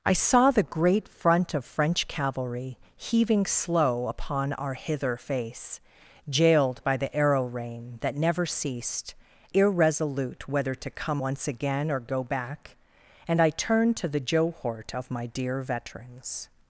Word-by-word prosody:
I - - +4
saw 250 +7 +6
the 235 -7 +4
great 180 +6 +2
front 170 +1 +2
of 145 -4 -1
French 155 +6 0
cavalry 130 -3 -4 0.2
heaving 230 -3 +2
slow 155 -10 +2
upon 140 -1 -3
our 140 -1 -5
hither 135 -2 -3
face, 125 -2 -6 0.5
jailed 145 -3 +4
by 135 -1 +1
the 135 +1 -4
arrow 145 -3 +3
rain 120 -1 -9
that - - -2
never 170 +3 +1
ceased, 125 -7 -4 0.4
irresolute 155 -9 +2
whether 135 -1 -1
to - - -9
come 145 -3 -4
once 135 +2 -3
again 140 +3 -2
or 135 - 0
go 130 +2 -3
back, 135 +2 -6 0.5
and 165 0 +3
I 160 - +6
turned 225 +8 +2
to 175 - -2
the 150 -1 -2
johort 130 -6 -1
of 125 0 -7
my 120 -1 -4
dear 130 +2 -4
veterans. 125 0 -7
140 Hz, 145 wpm, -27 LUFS, 125-165 Hz, 0.5 s, saw